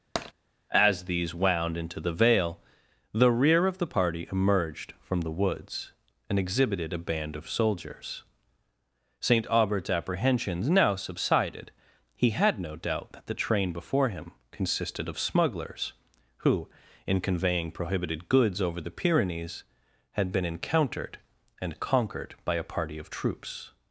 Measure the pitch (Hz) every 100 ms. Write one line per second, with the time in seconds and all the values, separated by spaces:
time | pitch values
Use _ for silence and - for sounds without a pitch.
0 | _ - - _ _ _ _ 98 104 90
1 | 90 87 85 82 95 85 85 82 82 -
2 | 85 82 117 110 85 85 _ _ _ _
3 | _ 110 123 117 139 165 190 175 165 -
4 | 90 82 - 95 98 98 82 78 - -
5 | _ 90 82 82 98 80 - - - _
6 | _ _ _ 101 92 110 127 92 80 82
7 | 85 80 78 78 - - 110 98 76 -
8 | - - _ _ _ _ _ _ _ _
9 | _ _ - 117 110 113 104 104 90 87
10 | 90 90 123 123 - 87 117 190 131 95
11 | - 90 - 147 92 87 85 _ _ _
12 | _ _ 123 107 208 117 82 78 85 80
13 | - - - 110 - 107 92 85 - 135
14 | 131 92 - _ _ - 95 - 87 -
15 | 82 80 - 175 160 98 80 - - -
16 | _ _ _ _ 147 95 - _ - -
17 | - 95 98 90 90 90 82 - 85 92
18 | 85 80 - 131 113 95 90 85 80 -
19 | 175 160 95 82 85 - - _ _ _
20 | _ - 92 95 87 82 - 160 139 -
21 | - - _ _ _ _ 87 - - 131
22 | 110 - 73 - - 85 - - 80 78
23 | 78 - 120 - - - - _ _